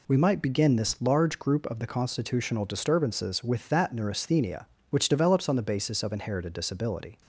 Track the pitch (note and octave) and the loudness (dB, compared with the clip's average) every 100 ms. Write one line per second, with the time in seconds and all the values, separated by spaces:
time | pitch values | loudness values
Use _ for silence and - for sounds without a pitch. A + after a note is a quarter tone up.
0 | - C3+ F3 F#3+ C#3 C3 D3+ A#2 G#2+ - | 2 4 4 2 0 4 6 6 2 0
1 | A#2+ D3 E3 - - D3 - A2+ A2 B2 | 2 4 2 0 0 0 0 -6 -4 -2
2 | B2 - A2+ B2 - A2+ G2+ G2+ - E3 | -2 -4 -2 -2 -2 -4 -2 -4 0 2
3 | C#3 - F#2+ F#2 A#2 A#2+ - D#3 - A#2 | 2 -2 -4 -4 -2 -4 0 0 0 -2
4 | G#2 G#2 - E3 G#2 D#2 - _ _ C#3+ | -4 -4 0 0 0 -6 -12 _ _ -2
5 | - C#3+ E3+ F#3+ - C3 A2 G#2 - A2 | 2 2 4 2 2 -2 0 -2 -2 -4
6 | G#2 G#2 A#2 G2 F2 E2+ - F#2 A2+ E2 | -4 -6 -4 -4 -4 -8 -8 -4 -4 -4
7 | F2 - | -10 -18